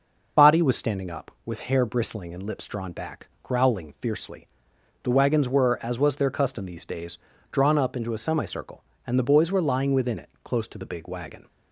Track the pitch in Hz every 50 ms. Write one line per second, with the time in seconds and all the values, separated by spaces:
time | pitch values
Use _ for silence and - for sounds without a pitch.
0 | _ _ _ _ _ _ _ 156 147 151 151 170 170 139 120 - - 117 104 95
1 | 95 90 82 78 - - _ _ _ 117 113 - - - 135 131 123 107 - 123
2 | 113 - - 104 90 85 87 90 95 104 107 - - - - 101 92 92 87 -
3 | 90 80 - _ - _ _ _ - - 127 123 127 131 113 92 78 - - _
4 | - 117 107 - - - 82 - - _ _ _ _ _ _ _ _ _ _ _
5 | - 127 123 135 139 143 151 151 139 123 131 139 131 123 120 - - 120 123 117
6 | 143 147 139 - 139 135 131 - 143 123 - - 98 90 87 82 - - 90 85
7 | 85 85 - _ _ _ _ _ _ _ - 131 135 143 156 151 135 127 - 123
8 | 113 117 113 107 - - 160 156 107 - - - - - - - _ _ _ _
9 | _ - 120 127 123 131 143 151 165 165 190 190 170 147 127 131 139 139 139 131
10 | 120 120 110 85 - _ _ _ _ - 131 117 107 - - 95 95 - 87 85
11 | 80 90 90 90 82 78 - - - _ _ _ _ _